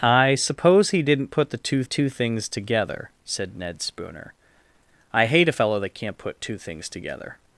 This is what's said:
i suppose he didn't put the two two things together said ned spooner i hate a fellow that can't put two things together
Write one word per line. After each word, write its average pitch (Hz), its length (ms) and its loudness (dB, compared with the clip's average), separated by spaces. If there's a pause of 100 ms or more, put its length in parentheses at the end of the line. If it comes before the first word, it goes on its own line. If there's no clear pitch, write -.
i 127 340 6
suppose 180 540 4
he 175 140 2
didn't 139 280 2
put 151 200 0
the 120 60 -6
two 135 260 -2
two 139 240 0
things 117 400 -2
together 107 640 -4 (140)
said 92 320 -6
ned 87 240 -8
spooner 82 540 -10 (800)
i 113 120 4
hate 165 220 4
a 151 40 2
fellow 107 300 0
that 98 140 -4
can't 107 240 -8
put - 220 -8
two 107 180 -8
things 78 300 -12
together - 500 -12 (200)